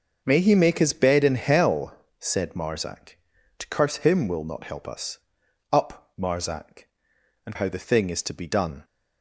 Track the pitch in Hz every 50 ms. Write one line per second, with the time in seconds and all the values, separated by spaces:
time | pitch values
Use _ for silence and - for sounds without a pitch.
0 | _ _ _ _ _ 131 135 165 180 214 208 190 170 170 170 - 170 147 - -
1 | - 131 139 147 139 143 131 120 - - 143 170 175 123 82 73 69 - - _
2 | _ _ _ _ - - - 98 87 80 - 90 80 78 80 78 - - 50 _
3 | _ - - _ _ _ _ _ _ _ _ _ - _ - - 151 143 - -
4 | - 151 185 185 131 90 87 80 78 80 78 - - - 76 71 - - 57 -
5 | - - - _ _ _ _ _ _ _ _ _ _ _ - 147 - - - -
6 | _ _ _ - 95 90 87 87 87 - 80 76 - _ _ - _ _ _ _
7 | _ _ _ _ _ _ _ _ _ 113 101 - 101 95 90 90 - - 123 113
8 | 98 87 85 - - - 73 - 90 78 - 104 92 82 71 67 - _ _ _
9 | _ _ _ _